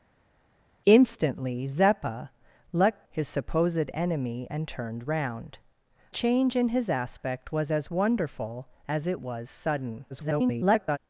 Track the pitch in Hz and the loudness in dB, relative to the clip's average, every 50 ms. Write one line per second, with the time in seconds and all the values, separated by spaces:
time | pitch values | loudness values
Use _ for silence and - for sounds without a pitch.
0 | _ _ _ _ _ _ _ _ _ _ _ _ _ _ _ _ _ 196 208 247 | _ _ _ _ _ _ _ _ _ _ _ _ _ _ _ _ _ 8 10 10
1 | 262 - - - 170 143 - - 131 127 123 120 131 135 135 151 190 196 214 - | 8 6 4 0 0 0 0 -2 -6 -4 -4 -4 -4 -4 2 4 4 4 4 2
2 | - 123 110 120 139 - _ _ - - _ _ _ - - 170 185 220 - - | -2 -6 -6 -6 -10 -14 _ _ -20 -20 _ _ _ -4 2 4 4 4 2 -2
3 | _ _ - 160 151 - - 143 127 - - 160 170 175 165 165 151 - - 156 | _ _ -4 -4 -4 -2 -2 -4 -2 0 0 2 2 2 2 0 -2 -2 -2 -4
4 | 175 180 170 147 131 120 117 123 127 - 165 151 160 - - - 120 113 113 117 | -2 -2 0 -2 -2 -4 -4 -6 -8 -6 -6 -6 -6 -6 -6 -8 -6 -6 -6 -8
5 | 120 135 156 160 143 123 117 113 - - - - _ - _ _ _ _ _ _ | -4 -4 -2 -2 -2 -4 -6 -8 -12 -14 -18 -20 _ -20 _ _ _ _ _ _
6 | - _ - - - 233 247 254 269 254 240 247 247 226 226 254 233 202 147 127 | -20 _ -6 -2 0 2 2 2 2 2 2 2 0 2 0 0 0 0 -2 -2
7 | 123 - - - - 131 131 127 _ - 156 156 156 143 156 151 147 - 170 175 | -2 -6 -8 -8 -6 -6 -6 -6 _ -4 -2 -2 0 0 0 -2 -2 -2 -2 0
8 | 196 220 240 214 170 139 - - 117 110 117 123 131 - - _ - - 151 156 | 0 0 0 0 -2 -4 -4 -8 -8 -6 -8 -12 -14 -16 -20 _ -6 -4 -4 -2
9 | 143 180 185 - 120 127 120 117 117 120 - - - 160 151 139 131 120 110 110 | 0 -2 -4 -4 -4 -6 -6 -6 -6 -8 -10 -4 -2 -2 -2 0 -2 -6 -6 -8
10 | 135 _ 135 - 147 151 147 147 156 247 240 117 147 190 220 214 - - 147 143 | -10 _ -12 -6 -2 -2 0 2 2 2 2 2 4 4 2 2 2 -2 -4 -2
11 | _ | _